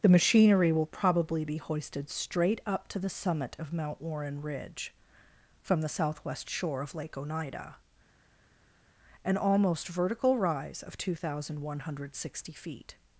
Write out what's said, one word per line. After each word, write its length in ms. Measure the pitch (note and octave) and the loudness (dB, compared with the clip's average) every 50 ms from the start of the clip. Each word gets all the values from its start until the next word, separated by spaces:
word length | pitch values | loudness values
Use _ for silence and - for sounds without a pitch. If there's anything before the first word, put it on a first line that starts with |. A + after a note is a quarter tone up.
The 80 | - F#3 | 10 8
machinery 600 | F3+ F3 - - - A3 G#3+ G#3+ G3+ F#3 F3+ E3 | 8 8 6 6 8 8 8 8 8 6 6 4
will 160 | D#3+ D#3+ D#3 | 4 2 0
probably 580 | - - - - F#3 E3 F3 E3 - D#3+ D#3+ D3+ | 0 -2 2 2 4 4 4 2 2 0 -2 -2
be 120 | D3+ D3+ | -2 -4
hoisted 520 | D#3 - - D#3 D3+ D#3+ - - D3 C#3+ - | -6 -4 -4 -4 -4 -4 -6 -8 -8 -8 -6
straight 500 | - - - - - F3 E3+ F#3 A3+ - - | -8 -8 -8 -4 0 2 2 2 2 0 -2
up 220 | - F#3+ - - | -4 -4 -4 -4
to 120 | - - F#3 | -6 -6 -4
the 100 | F3+ F#3+ | -4 -4
summit 460 | - - - F#3+ E3 D#3 C#3 - - - | -6 -2 -2 0 0 0 -2 -6 -6 -10
of 140 | E3 C#3 D#3+ | -8 -6 -4
Mount 280 | E3+ D#3 D3+ C#3 - | -4 -4 -4 -6 -8
Warren 400 | - E3 D#3 D3+ D3 C#3+ C#3+ C#3+ | -6 -6 -6 -4 -6 -6 -6 -6
ridge 540 | D3 D3+ D3 C3 - - E3+ - - - _ _ - _ - - - - _ - _ _ _ _ | -6 -6 -6 -6 -8 -10 -10 -12 -12 -12 _ _ -20 _ -20 -20 -20 -20 _ -20 _ _ _ _
from 200 | _ - F#3 D#3 | _ 0 0 0
the 80 | D#3+ D3+ | 0 -2
southwest 600 | - - E3+ D3+ D#3 - - - B2+ - - - | -2 -2 -2 -2 -2 -6 -8 -8 -8 -8 -8 -8
shore 320 | - - - E3 C#3 C3 | -6 -4 -2 -2 -2 -4
of 140 | C#3+ C#3+ - | -6 -6 -8
Lake 220 | D#3+ D3 D#3+ - | -10 -10 -8 -10
Oneida, 600 | - C#3+ D3 D#3+ D#3+ D#3+ - - - - - D3 - _ _ _ _ _ _ _ _ _ _ _ _ _ _ _ _ _ _ _ _ _ _ _ _ _ - - - - | -10 -8 -6 -6 -6 -6 -8 -10 -12 -12 -14 -18 -20 _ _ _ _ _ _ _ _ _ _ _ _ _ _ _ _ _ _ _ _ _ _ _ _ _ -20 -20 -6 0
an 140 | F#3+ F#3+ | 0 0
almost 500 | G3+ G3+ G3 G3 G3+ G3+ F#3 E3+ - - | 2 4 4 4 4 4 2 2 0 -4
vertical 500 | - E3+ F3+ F3+ F#3 A#3 - - B3+ C4 | -6 -2 0 0 0 0 2 2 2 4
rise 440 | A#3+ G3 E3+ D#3 C#3 D3 C#3+ - - | 4 2 0 0 -2 -6 -10 -12 -12
of 140 | - - - | -12 -12 -10
two 180 | - - F#3+ E3+ | -6 -4 -4 -4
thousand 460 | - - D#3 C#3+ D3 D3 - D3+ D3 | -2 -4 -4 -4 -4 -6 -8 -8 -8
one 200 | C#3+ D3+ D3 D3 | -6 -6 -8 -6
hundred 360 | - E3 D3 C#3 C#3+ C#3 C#3 | -6 -8 -8 -8 -10 -10 -10
sixty 380 | - - D3+ - - - - D3+ | -10 -10 -10 -10 -10 -14 -14 -16
feet. 420 | - - E3+ C#3 - - - - _ _ _ _ | -12 -12 -12 -12 -12 -14 -20 -20 _ _ _ _